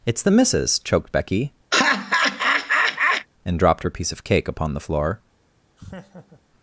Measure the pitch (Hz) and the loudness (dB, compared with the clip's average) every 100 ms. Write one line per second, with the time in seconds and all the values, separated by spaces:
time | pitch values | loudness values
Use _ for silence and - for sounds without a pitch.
0 | - 113 202 214 - 80 64 - - 85 | -4 0 4 4 4 2 0 -2 2 0
1 | - 71 - 98 139 _ _ - 277 214 | 2 -4 0 -2 -2 _ _ 0 2 0
2 | - - - - 262 285 - - - - | -2 0 0 -2 -2 -2 -2 -2 -2 -2
3 | 302 - - _ 90 85 87 - 90 - | -2 -2 -8 _ -4 2 4 4 -2 -6
4 | 85 - - 95 - 71 78 69 - 76 | -8 -8 0 0 0 -6 -4 -6 -4 -2
5 | 78 101 _ _ _ _ _ _ - 185 | -2 -4 _ _ _ _ _ _ -18 -18
6 | 190 180 _ 156 _ _ | -18 -20 _ -20 _ _